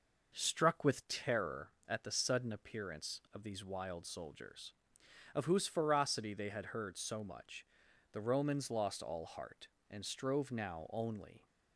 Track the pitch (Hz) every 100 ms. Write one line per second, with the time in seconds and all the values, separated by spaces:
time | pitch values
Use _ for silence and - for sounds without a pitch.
0 | _ _ _ - - - 165 - 143 -
1 | - - - 117 85 67 76 _ - 107
2 | - - - 127 123 107 - 113 98 78
3 | - - _ 107 104 95 95 95 92 87
4 | 78 101 78 - 53 - - _ _ _
5 | - - - 147 135 196 - - 151 147
6 | 143 - 107 101 101 104 95 117 101 -
7 | - 110 101 62 - - - _ - -
8 | _ 107 110 135 143 143 135 113 98 -
9 | - 82 80 - - - - _ _ 104
10 | - - 135 139 131 117 101 82 78 110
11 | 113 107 80 - _ _ _